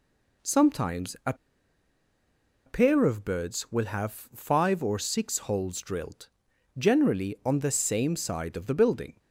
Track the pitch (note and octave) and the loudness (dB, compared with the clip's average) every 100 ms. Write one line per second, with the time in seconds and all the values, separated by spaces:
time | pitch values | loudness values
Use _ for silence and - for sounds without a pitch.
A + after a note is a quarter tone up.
0 | _ _ _ _ - C#4 D4 - F#2+ F2 | _ _ _ _ 0 6 6 4 -2 -2
1 | F2+ - - - _ _ _ _ _ _ | -6 -6 -6 -6 _ _ _ _ _ _
2 | _ _ _ _ _ _ _ - B3+ D4+ | _ _ _ _ _ _ _ 2 4 6
3 | F#3 A2 G2+ F2+ F2 - - A#2 A2 G#2 | 4 0 -4 -4 -4 -8 -4 -2 -2 -4
4 | A2 - - - - D3 F3+ F#3 A#2+ G#2 | -4 -8 -20 -20 0 2 2 0 0 -2
5 | - - G#3+ - - G2+ F#2 F2+ - F2+ | -2 -4 -4 -6 -2 -2 -2 -6 -6 -6
6 | D#2 - - _ _ _ _ C3 D#3 C#4 | -6 -14 -20 _ _ _ _ 0 2 4
7 | C4 G2 G2 - B2+ C#3+ C#3+ - - G#2 | 4 2 -2 -4 -2 0 0 -2 0 0
8 | C#3 E3+ - E2 E2 - G2 D3+ A#3 D3+ | 0 -2 -4 -4 -4 -6 -4 2 2 2
9 | - - _ | -8 -14 _